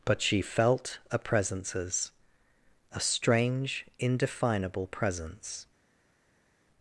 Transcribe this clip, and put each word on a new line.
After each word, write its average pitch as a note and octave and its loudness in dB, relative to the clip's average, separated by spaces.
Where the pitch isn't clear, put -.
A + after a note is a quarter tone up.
But - 2
she G2+ 2
felt - 2
a A#2 0
presences F#2+ -2
a - -6
strange, B2+ 2
indefinable A#2 0
presence. F2 -6